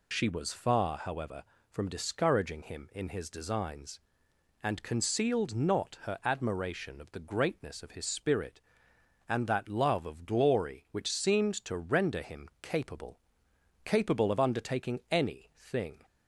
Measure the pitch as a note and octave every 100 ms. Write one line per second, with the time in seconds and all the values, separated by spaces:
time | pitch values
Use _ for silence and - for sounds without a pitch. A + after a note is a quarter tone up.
0 | _ - A#2 E2+ D2 - A#2+ A#2+ F2+ D2+
1 | - D#2+ D#2 C#2+ - _ _ - G2 F2
2 | - - E3 B2 E2+ D#2 - D#2 D2 G#2
3 | F#2 G2 E2 D#2+ E2 A2 F2 D2 C#2 -
4 | _ _ _ _ _ _ G#2+ G#2+ - A#2
5 | - - A3+ A#3+ F#3 A2+ D#3+ F#3 - -
6 | - G2 B2 C3+ A#2+ F#2+ F#2 F2 - C#2
7 | D2 F#2 D#2+ G2+ D3+ - D2+ - F2 -
8 | - - - B2+ C#2 - _ _ _ _
9 | _ _ - A#2 A2+ G#2 G#2 G#2 C#3+ G2+
10 | E2 D#2 E2+ A2+ C#3+ A#2+ D#2 C2 _ G#2
11 | - - G3 G#3 G#3 G3 - F2+ E2+ D3
12 | F#3+ E2+ - D2+ D2 _ - E3 - C#2+
13 | B1+ - _ _ _ _ _ _ - G#3+
14 | G#3+ B2 G#2 G#2 C3 A#2 - C3 B2+ A#2+
15 | _ E3+ C3 - - _ - B2+ F2 -
16 | - _